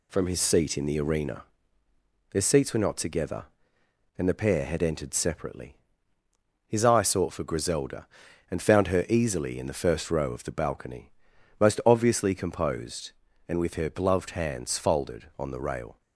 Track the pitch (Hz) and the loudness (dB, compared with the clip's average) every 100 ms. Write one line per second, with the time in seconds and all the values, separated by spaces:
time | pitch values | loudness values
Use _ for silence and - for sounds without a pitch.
0 | _ 98 90 90 - 90 73 - 71 73 | _ -2 0 0 2 2 2 -2 -2 -2
1 | 73 78 71 52 - _ _ _ _ _ | 0 -2 -2 -8 -16 _ _ _ _ _
2 | _ _ _ 98 - 143 135 117 95 - | _ _ _ -2 4 4 4 0 0 -2
3 | 85 80 73 53 - _ _ _ _ _ | -4 -4 -4 -6 -12 _ _ _ _ _
4 | _ - 90 85 107 85 69 80 82 78 | _ -2 -2 2 0 0 -2 0 0 -2
5 | 69 - 87 78 69 - 64 - _ _ | -6 -2 -2 -4 -10 -12 -18 -20 _ _
6 | _ _ _ _ _ _ _ 107 120 117 | _ _ _ _ _ _ _ 2 6 6
7 | 98 98 80 - 80 82 90 80 65 - | 4 2 0 -2 -4 -2 0 -2 -2 -10
8 | - - - - _ 90 - 107 90 90 | -16 -20 -20 -20 _ -2 6 6 6 0
9 | - 117 117 92 67 62 65 67 90 78 | 2 2 2 -2 -4 -6 -8 -2 0 0
10 | - 82 69 60 - - 76 69 - 62 | 0 -2 -2 -4 -10 -4 -4 -4 -10 -14
11 | - - _ _ _ _ 104 - 113 117 | -16 -20 _ _ _ _ 4 6 6 6
12 | 120 110 98 92 87 - 76 60 60 - | 4 2 0 0 -4 -2 -2 -2 -10 -14
13 | - _ _ _ - 85 85 - 78 - | -16 _ _ _ -6 -2 -2 -2 -4 -2
14 | 92 92 - - 78 64 60 - 98 78 | 0 0 -2 -6 -6 -6 -6 -2 0 0
15 | 60 58 - - 67 65 69 64 57 - | -2 -12 -16 -10 -8 -6 -6 -6 -10 -18
16 | _ | _